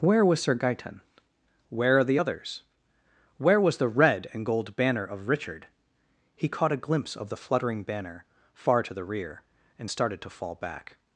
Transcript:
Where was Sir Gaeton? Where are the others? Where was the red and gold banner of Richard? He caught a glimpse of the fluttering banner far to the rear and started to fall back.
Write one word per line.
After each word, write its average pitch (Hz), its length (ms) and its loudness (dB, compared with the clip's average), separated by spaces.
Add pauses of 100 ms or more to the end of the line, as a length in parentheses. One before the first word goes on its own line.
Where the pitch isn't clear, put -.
Where 208 240 6
was 170 160 4
Sir 131 140 2
Gaeton? 123 460 -4 (680)
Where 123 300 4
are 135 40 4
the 135 140 2
others? 147 480 -4 (720)
Where 185 220 4
was 180 200 2
the 131 100 2
red 113 440 4
and 110 140 -6
gold 113 300 -2
banner 127 260 0
of 98 240 -10
Richard? 110 400 -4 (720)
He 156 100 -4
caught 156 240 0
a 147 60 0
glimpse 147 400 -4
of 101 120 -10
the 104 80 -8
fluttering 120 460 -2
banner 95 420 -10 (300)
far 123 280 2
to 95 120 -10
the 95 80 -6
rear 87 400 -8 (340)
and 113 140 -10
started 104 320 -4
to - 80 -14
fall 87 240 -10
back. 85 440 -12 (200)